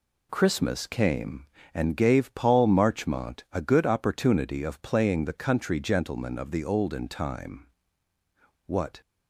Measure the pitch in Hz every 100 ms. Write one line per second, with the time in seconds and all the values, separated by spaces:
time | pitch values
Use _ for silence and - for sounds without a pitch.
0 | _ _ _ - 190 - 62 64 - -
1 | 98 65 53 65 - _ - 87 80 78
2 | 113 135 127 - 120 123 117 95 110 107
3 | - 67 62 64 - 90 73 143 156 110
4 | 107 - 127 95 67 69 76 - - 113
5 | 110 85 76 - - 127 - 82 71 95
6 | 78 64 62 62 67 80 76 104 95 69
7 | 62 - 76 60 50 - - _ _ _
8 | _ _ _ _ _ _ - 92 80 -
9 | _ _